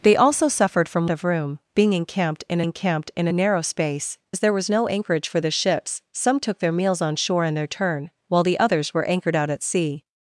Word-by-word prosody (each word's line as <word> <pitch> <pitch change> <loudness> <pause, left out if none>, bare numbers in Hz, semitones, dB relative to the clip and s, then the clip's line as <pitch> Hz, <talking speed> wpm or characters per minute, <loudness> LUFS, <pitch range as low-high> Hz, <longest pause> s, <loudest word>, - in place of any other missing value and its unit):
They 210 -1 +8
also 290 +6 +5
suffered 190 - +2
from 170 -1 -1
of 165 -1 -2
room, 155 -5 -2
being 210 0 +4
encamped 170 -2 -2
in 175 -1 -1
encamped 165 -1 -2
in 170 -1 -1
a 170 - 0
narrow 190 0 +2
space; 150 -3 -3
as 190 - -5
there 210 -1 +3
was 195 0 -1
no 220 +2 +2
anchorage 190 -6 -1
for 170 - -1
the 160 -1 -1
ships, - - 0
some 255 +2 +2
took 210 -7 -4
their 175 - +1
meals 180 +1 0
on 155 -2 -1
shore 175 +1 +1
in 160 -2 -1
their 150 0 -2
turn, 165 -3 -3 0.2
while 175 0 +3
the 180 0 +1
others 160 -10 +2
were 160 -1 +1
anchored 180 -2 -1
out 150 -2 +1
at 145 - -4
sea. 155 -6 -1
175 Hz, 230 wpm, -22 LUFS, 160-195 Hz, 0.2 s, They